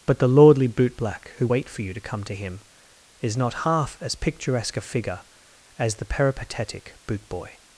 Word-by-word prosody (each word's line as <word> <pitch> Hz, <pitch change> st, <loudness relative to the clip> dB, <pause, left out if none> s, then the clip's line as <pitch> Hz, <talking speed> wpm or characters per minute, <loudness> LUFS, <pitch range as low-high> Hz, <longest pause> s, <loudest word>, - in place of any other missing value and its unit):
But 140 Hz, -, +2 dB
the 130 Hz, -, +5 dB
lordly 140 Hz, 0 st, +9 dB
bootblack 120 Hz, -3 st, -2 dB
who 125 Hz, -, 0 dB
wait 125 Hz, +3 st, 0 dB
for 115 Hz, -, -8 dB
you 95 Hz, -2 st, -7 dB
to -, -, -11 dB
come 105 Hz, -2 st, -8 dB
to 105 Hz, -, -8 dB
him 95 Hz, -1 st, -10 dB, 0.6 s
is 115 Hz, -1 st, -3 dB
not 125 Hz, +3 st, -2 dB
half 160 Hz, -3 st, 0 dB
as -, -, -3 dB
picturesque 135 Hz, -8 st, -3 dB
a -, -, -2 dB
figure -, -, -5 dB, 0.6 s
as 110 Hz, -3 st, -1 dB
the -, -, -9 dB
peripatetic 135 Hz, -1 st, -3 dB
bootboy. 100 Hz, -4 st, -9 dB
125 Hz, 180 wpm, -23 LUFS, 105-135 Hz, 0.6 s, lordly